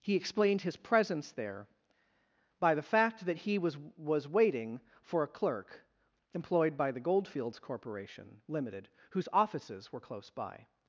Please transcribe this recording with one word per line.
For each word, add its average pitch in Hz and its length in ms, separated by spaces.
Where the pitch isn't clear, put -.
He 202 140
explained 202 480
his 170 140
presence 202 540
there 104 360
by 165 140
the 151 80
fact 220 440
that 170 140
he 208 180
was 170 200
was 151 320
waiting 139 520
for 170 200
a 147 60
clerk - 580
employed 160 440
by 139 140
the 123 80
Goldfields' 143 600
Corporation, 104 880
Limited, 120 400
whose 185 220
offices 151 580
were 123 100
close 107 300
by. 107 380